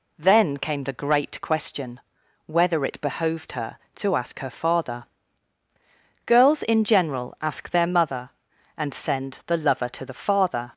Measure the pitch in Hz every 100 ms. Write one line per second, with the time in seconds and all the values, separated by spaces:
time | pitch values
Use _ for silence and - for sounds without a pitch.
0 | _ _ 160 220 180 139 - 143 139 123
1 | 147 151 - - - 156 - - 127 123
2 | _ _ _ _ - 156 175 160 135 -
3 | 139 - 165 160 - 127 113 - _ -
4 | 202 143 120 - 131 - - 170 143 120
5 | 120 _ _ _ _ _ _ _ _ _
6 | _ _ - 240 262 302 - 220 208 208
7 | 165 131 127 - 156 - - 175 170 180
8 | 165 127 127 _ _ _ _ - 147 -
9 | - 135 135 - - 170 151 127 123 -
10 | 131 127 - 202 185 120 123